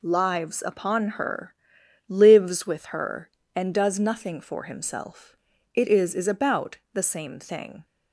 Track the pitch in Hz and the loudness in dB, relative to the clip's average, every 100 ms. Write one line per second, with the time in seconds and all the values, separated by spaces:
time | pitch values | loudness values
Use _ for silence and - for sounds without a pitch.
0 | 170 175 185 175 160 - 175 - 196 220 | -2 0 0 -2 -6 -8 -8 -6 -4 -2
1 | 214 - - - - _ _ _ _ _ | -2 -4 -6 -6 -12 _ _ _ _ _
2 | _ 190 208 214 180 180 - 156 - 160 | _ 8 10 10 8 -6 -6 -8 -8 -8
3 | - - 170 _ _ 185 185 196 202 196 | -6 -8 -14 _ _ -6 -2 0 0 0
4 | 208 226 190 160 - - - - - - | -2 -2 -8 -10 -10 -10 -10 -10 -8 -8
5 | - - - _ _ _ _ - 247 202 | -12 -16 -20 _ _ _ _ -2 2 2
6 | 180 180 185 202 277 196 - - _ - | 2 -2 -4 -2 0 0 -4 -14 _ -6
7 | - 165 151 139 - 165 - - - _ | -6 -6 -12 -14 -12 -12 -12 -16 -20 _
8 | _ | _